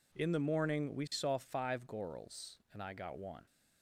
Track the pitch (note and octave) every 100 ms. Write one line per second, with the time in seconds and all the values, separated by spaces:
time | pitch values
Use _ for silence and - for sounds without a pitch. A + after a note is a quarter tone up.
0 | _ - D#3 E3 C#3+ D#3 D#3 D3+ D3 -
1 | D3 - C#3+ C3+ - C#3 B2+ B2+ B2 G#2+
2 | F#2 B1+ G#1+ - - - _ G#2 F#2+ G2
3 | F2+ C#2+ F#2+ D#2+ - _ _ _